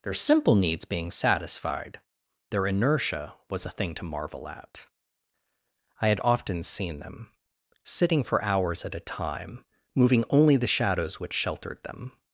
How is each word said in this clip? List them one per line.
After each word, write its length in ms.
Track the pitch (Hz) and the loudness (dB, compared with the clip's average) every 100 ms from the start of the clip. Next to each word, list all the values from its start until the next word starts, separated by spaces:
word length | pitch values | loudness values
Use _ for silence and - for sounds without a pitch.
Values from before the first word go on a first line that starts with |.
Their 100 | 104 | -2
simple 420 | 95 - 320 302 | 4 6 6 6
needs 300 | 107 90 82 | 4 2 -2
being 260 | - 92 85 | -4 -4 2
satisfied, 880 | - 123 87 82 - - 76 - - _ _ _ _ _ | 2 4 0 2 0 0 -6 -10 -16 _ _ _ _ _
their 180 | 104 95 | -4 -2
inertia 680 | 98 123 151 - 76 76 - _ | 0 0 0 -2 -6 -10 -16 _
was 160 | 92 | -4
a 40 | - | -4
thing 240 | - 101 | -4 -8
to 100 | 104 | -6
marvel 420 | 87 73 76 67 73 | -8 -8 -8 -10 -12
at. 320 | - - - - _ _ _ _ _ _ _ _ _ _ _ | -14 -16 -18 -18 _ _ _ _ _ _ _ _ _ _ _
I 80 | 110 | -2
had 120 | 107 | 0
often 400 | 120 120 - 87 | 0 -2 -2 -2
seen 360 | - - 90 78 | 2 0 0 -8
them 280 | 85 - 113 _ _ _ _ _ | -14 -16 -18 _ _ _ _ _
sitting 400 | - - 170 160 | 4 4 4 2
for 200 | 123 - | 0 -2
hours 420 | 101 98 90 85 98 | 0 -2 -2 -4 -6
at 80 | |
a 60 | 92 | -8
time, 600 | - - 80 73 - 123 _ _ _ 139 | -10 -6 -6 -6 -10 -16 _ _ _ 2
moving 280 | 123 120 113 | 4 4 4
only 260 | 139 156 135 | 4 6 4
the 120 | 117 | 2
shadows 520 | - 110 90 80 - | 0 0 0 -4 -6
which 140 | 90 | -6
sheltered 440 | - 95 78 - - | -4 -4 -6 -10 -12
them. 300 | - - 123 _ _ | -14 -12 -14 _ _